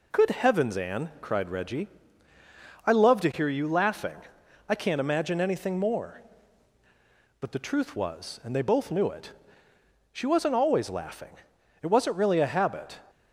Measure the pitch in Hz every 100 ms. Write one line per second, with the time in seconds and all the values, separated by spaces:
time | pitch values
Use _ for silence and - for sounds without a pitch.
0 | _ - 440 - 254 202 123 95 90 101
1 | 160 - - 104 90 92 92 127 208 -
2 | _ _ _ - - - - - - 226
3 | 220 240 165 131 147 139 151 165 208 202
4 | 85 76 - - _ - - 214 190 147
5 | 139 151 165 170 185 185 196 185 208 220
6 | 85 - - - _ _ _ _ _ _
7 | _ _ _ _ 135 135 - 285 262 -
8 | 90 82 - - 120 131 135 254 - 165
9 | 156 78 - - - - _ _ _ _
10 | _ - 254 330 311 240 302 196 101 92
11 | 78 - - - _ _ _ _ 160 226
12 | 262 180 208 170 135 160 190 80 - -
13 | - _ _